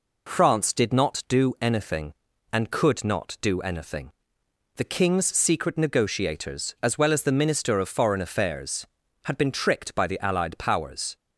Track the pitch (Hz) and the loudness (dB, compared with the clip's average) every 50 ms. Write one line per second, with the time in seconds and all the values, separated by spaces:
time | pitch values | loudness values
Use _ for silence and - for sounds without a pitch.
0 | _ _ _ _ _ - - - 180 151 117 107 - - - - 120 107 120 127 | _ _ _ _ _ -8 2 4 6 6 6 4 0 -2 2 0 2 4 4 2
1 | 139 - - - - _ 127 127 135 131 - _ 113 117 117 107 - - - 78 | 2 2 -2 -8 -4 _ 2 4 4 4 2 _ 0 0 0 0 -2 -4 -6 -6
2 | 76 76 - _ _ _ _ _ _ _ - 113 113 - - - 165 156 117 - | -6 -8 -14 _ _ _ _ _ _ _ -2 -2 -2 -2 -2 2 2 2 2 2
3 | - 104 104 82 - - - _ - 107 92 90 - 92 87 80 73 - - 78 | 0 -2 -2 -2 -4 -8 -12 _ 0 0 0 0 -2 -4 -6 -6 -6 -8 -8 -8
4 | 67 69 _ _ _ _ _ _ _ _ _ _ _ _ _ - 123 _ - - | -10 -12 _ _ _ _ _ _ _ _ _ _ _ _ _ -8 -6 _ 0 2
5 | 185 175 180 190 180 - - - - - 170 156 - 170 - - 160 147 - 135 | 2 2 4 2 0 0 0 0 2 2 2 2 0 -4 0 0 0 2 2 2
6 | 110 98 - - 98 82 78 - - - 69 73 - - - _ - 120 - - | 2 2 0 -2 -2 -4 -4 -6 -8 -10 -8 -8 -8 -10 -8 _ -2 -2 2 2
7 | 151 151 156 143 - 143 131 135 151 156 151 - - - 110 98 95 - - - | 2 2 2 2 2 2 2 2 2 2 0 -2 0 0 0 0 0 -2 0 0
8 | 120 107 101 95 90 - - - 104 87 78 69 69 - - - - _ _ _ | 2 2 2 0 -4 -4 -2 -2 -2 -2 -2 -6 -8 -8 -8 -10 -10 _ _ _
9 | _ _ _ _ _ - 147 - 147 139 - - - 202 165 - - - - - | _ _ _ _ _ -6 -2 0 0 -2 0 0 0 0 0 0 -4 -6 -2 0
10 | 95 85 95 - - 98 95 90 85 82 82 _ - 123 107 87 76 67 65 - | 0 0 -2 -2 -2 0 0 0 0 -2 -4 _ 0 0 0 0 0 -6 -10 -8
11 | - - - _ _ _ _ | -8 -10 -10 _ _ _ _